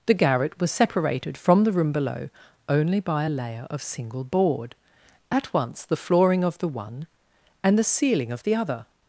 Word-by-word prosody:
"The 230 Hz, -, +6 dB
garret 135 Hz, -, +1 dB
was 175 Hz, -2 st, 0 dB
separated 180 Hz, -, 0 dB
from 185 Hz, +3 st, +5 dB
the 220 Hz, -, +3 dB
room 170 Hz, -6 st, +1 dB
below 145 Hz, -3 st, -4 dB, 0.4 s
only 155 Hz, +7 st, +2 dB
by 155 Hz, -6 st, -2 dB
a -, -, -1 dB
layer 120 Hz, -5 st, -6 dB
of 150 Hz, -2 st, -7 dB
single 130 Hz, 0 st, -7 dB
board, 140 Hz, -6 st, 0 dB, 0.6 s
at -, -, -1 dB
once -, -, -2 dB
the -, -, 0 dB
flooring 185 Hz, +1 st, +3 dB
of 175 Hz, -1 st, -1 dB
the 175 Hz, -, -1 dB
one 125 Hz, +3 st, -10 dB, 0.6 s
and 195 Hz, +2 st, +5 dB
the 225 Hz, -, +4 dB
ceiling 215 Hz, -, +1 dB
of 120 Hz, -, -8 dB
the 215 Hz, +1 st, +1 dB
other. 230 Hz, 0 st, -4 dB
160 Hz, 185 wpm, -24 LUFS, 130-185 Hz, 0.6 s, The